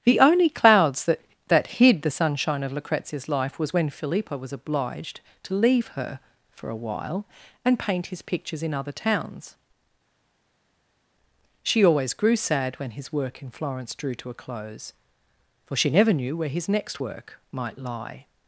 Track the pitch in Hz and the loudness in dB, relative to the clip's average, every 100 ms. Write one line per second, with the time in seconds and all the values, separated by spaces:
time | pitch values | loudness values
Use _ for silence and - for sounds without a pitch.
0 | - 214 277 359 339 - 226 208 156 135 | 4 6 6 6 2 6 8 8 6 2
1 | - 160 _ _ - 165 - - 254 170 | -2 -2 _ _ 2 2 2 6 6 6
2 | 151 - 160 139 - 143 139 139 - 147 | 0 0 0 0 -2 -2 -4 -6 -4 -4
3 | - 143 - 143 131 - 151 175 156 - | -4 -10 -4 -2 -2 -4 -2 0 -2 -4
4 | 143 180 - 139 127 135 - 147 127 147 | -4 -4 -4 -8 -8 -10 -4 -2 -2 -8
5 | 165 - _ _ - 190 233 254 - - | -12 -14 _ _ -6 2 4 4 0 -6
6 | - 139 _ _ _ - 135 113 117 98 | -8 -10 _ _ _ -12 -8 -6 -6 -6
7 | 107 180 - - - _ 247 247 - 180 | -4 -6 -8 -20 -20 _ 0 0 0 -4
8 | 170 180 - 165 - 156 160 143 135 - | -4 -12 -6 -6 -6 -6 -4 -4 -6 -6
9 | 220 196 - - - _ _ _ _ _ | -2 -2 -4 -12 -16 _ _ _ _ _
10 | _ _ _ _ _ _ _ _ _ _ | _ _ _ _ _ _ _ _ _ _
11 | _ _ _ _ _ _ - 233 190 147 | _ _ _ _ _ _ -2 4 6 4
12 | 131 - 214 233 - 143 131 - 135 110 | -2 0 0 0 0 0 -2 -4 -8 -8
13 | 131 151 131 - 131 - 147 131 123 - | -6 -4 -4 -6 -14 -6 -6 -4 -8 -6
14 | 143 123 127 120 - 117 107 110 - _ | -6 -6 -10 -12 -10 -10 -10 -12 -16 _
15 | _ _ _ _ _ _ _ 131 147 151 | _ _ _ _ _ _ _ 0 4 6
16 | 220 156 127 165 151 156 170 208 - - | 4 2 -2 -4 -4 -4 -2 -2 -2 -8
17 | 120 95 - - _ 131 120 - 131 117 | -8 -8 -16 -20 _ -6 -6 -6 -8 -8
18 | 110 117 _ _ | -10 -14 _ _